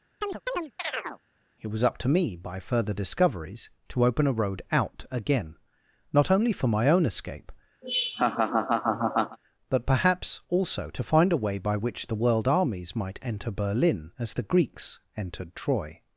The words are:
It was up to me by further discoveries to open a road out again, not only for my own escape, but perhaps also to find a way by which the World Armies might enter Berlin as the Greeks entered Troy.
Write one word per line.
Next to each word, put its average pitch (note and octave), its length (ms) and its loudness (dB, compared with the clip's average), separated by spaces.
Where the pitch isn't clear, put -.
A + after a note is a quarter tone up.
It A2 80 -6
was A2 140 0
up A#2+ 160 2
to A#2+ 100 0
me C#3 280 2
by F#2 240 -8
further G#2+ 320 0
discoveries G2 760 0
to A#2+ 160 2
open B2+ 220 2
a C3+ 60 2
road G2+ 380 0
out - 400 -2
again, A2 460 -2
not D3 180 6
only G#3 220 4
for - 160 0
my A2 200 4
own F3 160 6
escape, - 460 -2
but B2+ 180 0
perhaps F3+ 600 2
also F3 420 -2
to - 120 -6
find E3+ 300 4
a D#3+ 40 2
way G#2 200 -2
by G#2 180 0
which G#2+ 320 -4
the A2+ 80 -2
World A2+ 320 2
Armies C3 480 0
might F#2+ 280 -4
enter A2 280 -4
Berlin G2+ 680 0
as A#2 140 0
the - 100 -2
Greeks - 560 0
entered F2+ 400 -8
Troy. G#2 480 -2